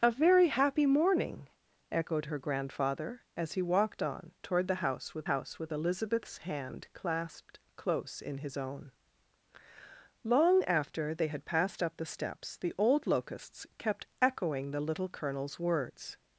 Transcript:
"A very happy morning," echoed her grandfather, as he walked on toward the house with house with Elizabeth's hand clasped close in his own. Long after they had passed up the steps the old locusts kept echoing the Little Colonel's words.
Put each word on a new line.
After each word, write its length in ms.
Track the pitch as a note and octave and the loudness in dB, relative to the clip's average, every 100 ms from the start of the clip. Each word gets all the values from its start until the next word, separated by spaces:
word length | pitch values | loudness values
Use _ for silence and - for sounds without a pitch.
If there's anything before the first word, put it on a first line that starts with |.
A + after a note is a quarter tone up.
"A 60 | A#3+ | 4
very 380 | A#3+ D#4+ F#4 F4 | 6 6 8 6
happy 400 | C4 C#4 D4 D4 | 4 2 4 6
morning," 600 | C#4 F4 E4+ - - C#3 _ _ _ _ | 6 6 4 0 -4 -12 _ _ _ _
echoed 340 | E3 D#3+ D#3 | -2 0 -2
her 140 | C#3+ D3+ | -2 -4
grandfather, 800 | D3 C3+ C#3 - C3+ C#3 D#3+ B3 _ - | -2 -2 -4 0 0 0 -6 -8 _ -6
as 160 | D#3+ | -4
he 80 | F#3+ | -2
walked 400 | F3 F#3 G#3+ - | 2 2 2 -2
on 300 | D#3 - - _ | -6 -6 -12 _
toward 260 | - F3+ F#3 | 0 0 2
the 80 | F3+ | 0
house 320 | D3 C3 - | 0 -2 -6
with 160 | D#3+ D#3 | -8 -2
house 300 | C#3 - - | -2 -4 -10
with 160 | D#3+ | -6
Elizabeth's 640 | D3+ E3 F3+ G#3+ A3+ - - | -2 -2 -2 0 -2 -2 -12
hand 480 | F3 D3 C3 C3 - | -8 -6 -6 -10 -12
clasped 680 | - F3+ E3 E3 - _ - _ - | -8 -4 -2 -4 -12 _ -20 _ -6
close 440 | - D#3 - - | -2 -2 -4 -10
in 160 | - C3+ | -8 -6
his 160 | C#3+ | -6
own. 360 | C#3 C3 C#3 C#3 _ _ _ _ _ _ - - - - - - _ | -6 -6 -8 -12 _ _ _ _ _ _ -20 -20 -20 -20 -20 -20 _
Long 400 | A3 B3 E4+ F#4 | 0 4 6 4
after 500 | - E3 C#3+ - D3+ | 4 0 0 -4 -4
they 140 | D#3+ D#3 | -2 -2
had 180 | D3 - | -2 -2
passed 340 | E3 F#3 - | 0 0 -2
up 160 | E3 - | -4 -2
the 80 | |
steps 520 | E3 - A2+ - - - | -10 -6 -6 -6 -14 -6
the 180 | F3 - | -6 0
old 300 | A3 D4 G#3+ | 2 2 2
locusts 580 | C3+ - G#2 - - - - | 0 0 -10 -12 -18 -20 -6
kept 260 | A3 G3+ - _ | -4 -4 -8 _
echoing 500 | B3+ B3+ E3+ C#3 C#3 | 0 2 -2 -2 -4
the 100 | D3 | -4
Little 280 | D3+ D#3+ F#3 | -4 -4 -6
Colonel's 500 | - C#3+ C3+ C#3+ - | -4 -4 -4 -6 -4
words. 600 | E3+ E3 B2+ - - - _ | -2 0 -2 -8 -16 -18 _